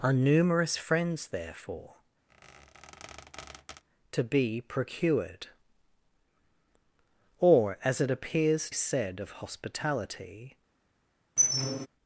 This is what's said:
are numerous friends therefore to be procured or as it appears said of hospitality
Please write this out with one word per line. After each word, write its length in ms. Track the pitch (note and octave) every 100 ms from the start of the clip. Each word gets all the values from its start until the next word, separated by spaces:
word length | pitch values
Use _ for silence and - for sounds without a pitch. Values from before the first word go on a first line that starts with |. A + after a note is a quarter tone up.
are 100 | C3
numerous 640 | C3+ C3 D#3 F3 E3+ D#3+ -
friends 500 | - D#3+ E3+ D#3+ -
therefore 680 | F#2 E2+ - - E2 - - _ _ _ - - - - - - - - - - - - - - - _ _ _
to 140 | -
be 360 | A#2+ C#3 A#2+ A2+
procured 880 | - - B2+ - E3+ C3+ E2+ F2+ - _ _ _ _ _ _ _ _ _ _ _ _ _ _ _ _ _ _ _
or 360 | F3+ D3 G#2 F#2
as 200 | C3 B2+
it 80 | C3
appears 600 | B2+ - E3 D#3 D#3 -
said 500 | - - C3+ G2 F#2
of 220 | G2 -
hospitality 1120 | - - - - D3+ C#3 F#2+ - F2+ G2 C3 _ _ _ _ _ _ _ _ - - - C3 C3 - _